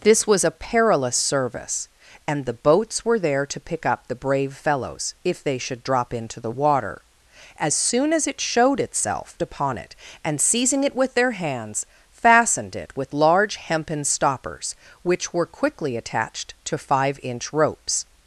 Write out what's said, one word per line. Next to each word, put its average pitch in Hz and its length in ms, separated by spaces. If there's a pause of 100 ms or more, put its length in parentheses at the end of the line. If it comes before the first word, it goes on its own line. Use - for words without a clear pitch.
This 214 240
was 202 180
a 165 80
perilous 180 640
service, - 720 (400)
and 143 200
the 117 80
boats 170 500
were 233 140
there 143 260
to 139 140
pick - 260
up 120 220
the 127 80
brave 139 400
fellows, 120 580 (100)
if 180 200
they 135 160
should 120 240
drop 127 280
into 113 280
the 113 120
water. 131 540 (520)
As 151 180
soon 277 360
as 330 140
it - 160
showed 247 380
itself, - 600
upon 139 380
it, - 160 (280)
and 151 160
seizing 262 440
it 277 120
with 254 200
their 247 160
hands, 131 560 (240)
fastened 226 640
it 87 200
with 139 180
large 165 440
hempen 156 480
stoppers, - 680 (260)
which 175 320
were 170 140
quickly 160 500
attached - 580 (100)
to 156 120
five 139 460
inch 120 320
ropes. - 500 (220)